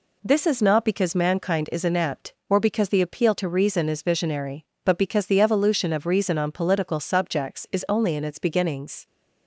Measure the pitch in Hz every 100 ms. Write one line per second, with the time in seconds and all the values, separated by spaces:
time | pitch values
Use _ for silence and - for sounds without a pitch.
0 | _ _ 196 302 330 262 202 214 220 -
1 | 180 180 175 185 - 160 151 170 170 175
2 | 156 131 - _ _ 202 214 - 202 190
3 | 180 - 233 202 180 180 202 185 156 151
4 | - 170 160 147 139 143 _ _ - 180
5 | 196 214 - 190 214 208 202 208 165 156
6 | 165 190 196 160 151 - 175 196 190 151
7 | - 185 180 156 135 - - 185 - 214
8 | 220 151 147 - 175 180 180 139 143 -
9 | - _ _ _